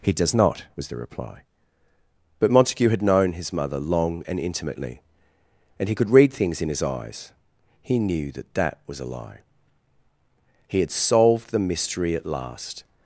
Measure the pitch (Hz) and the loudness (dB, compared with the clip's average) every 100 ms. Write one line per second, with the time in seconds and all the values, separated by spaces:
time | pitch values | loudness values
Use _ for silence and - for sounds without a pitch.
0 | - 85 85 117 92 - - - - 60 | 0 2 2 4 4 2 -14 -12 -10 -10
1 | 58 - 57 50 _ _ _ _ _ _ | -10 -10 -12 -14 _ _ _ _ _ _
2 | _ _ _ _ 139 123 127 - 117 107 | _ _ _ _ 6 6 6 2 2 4
3 | 101 95 92 85 85 85 71 69 76 85 | 4 4 4 -2 -6 -4 -4 -4 -2 0
4 | 82 85 - 87 82 87 78 - 65 62 | 0 -4 -6 -4 -4 -6 -8 -8 -10 -12
5 | _ _ _ _ _ _ _ _ 98 107 | _ _ _ _ _ _ _ _ -4 0
6 | 107 131 139 135 92 80 80 73 71 64 | 2 2 0 -2 -4 -4 -6 -4 -6 -6
7 | 55 - - _ _ _ _ _ - 123 | -10 -16 -20 _ _ _ _ _ -4 -2
8 | 104 82 71 65 - - 82 - - 67 | 0 -2 -4 -10 -8 -2 -2 -4 -14 -10
9 | 64 62 55 50 _ _ _ _ _ _ | -10 -10 -12 -18 _ _ _ _ _ _
10 | _ _ _ _ _ _ _ 95 82 - | _ _ _ _ _ _ _ 0 0 -2
11 | - 117 113 117 - 110 92 85 - - | 2 6 6 4 0 -2 0 -2 -4 -2
12 | 85 82 80 71 62 60 - - - _ | -2 -2 -4 -6 -8 -12 -14 -16 -18 _